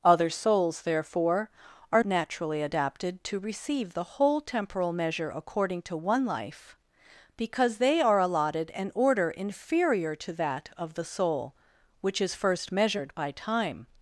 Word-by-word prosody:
Other 170 -1 +8
souls, 175 -2 +2
therefore, 170 +5 0 0.4
are 225 +1 +7
naturally 165 -5 -1
adapted 160 +5 -2
to 200 - -3
receive 220 - -4
the 175 - -3
whole 280 - +3
temporal 200 - -2
measure 165 -2 -2
according 180 +3 -3
to 170 - -7
one 215 +11 +1
life, 245 - -6 0.6
because 230 0 +1
they 275 +6 +5
are 215 -8 +6
allotted 160 -3 +1
an 195 0 -5
order 235 -8 +4
inferior 200 - 0
to 180 - -8
that 155 -4 -3
of 165 -2 -8
the 170 - -5
soul 160 -6 -2 0.5
which 195 +1 -1
is 190 -3 0
first 185 -3 0
measured 205 -7 +1
by 145 -3 -3
time. 195 - -3
180 Hz, 145 wpm, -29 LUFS, 165-215 Hz, 0.6 s, Other